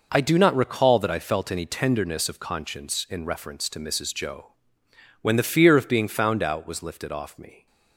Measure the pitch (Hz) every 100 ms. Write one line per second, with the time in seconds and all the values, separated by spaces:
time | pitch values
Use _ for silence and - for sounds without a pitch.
0 | _ 139 135 165 196 127 123 - 131 117
1 | 98 85 - 101 - 90 85 - 135 117
2 | 90 80 - - - 85 78 71 73 -
3 | - 92 80 80 78 73 - - 78 -
4 | 73 - 78 69 - _ _ _ _ _
5 | - _ 113 113 - 165 170 147 - 117
6 | 107 - 110 110 80 80 82 82 85 -
7 | 76 73 71 - 76 - _ _ _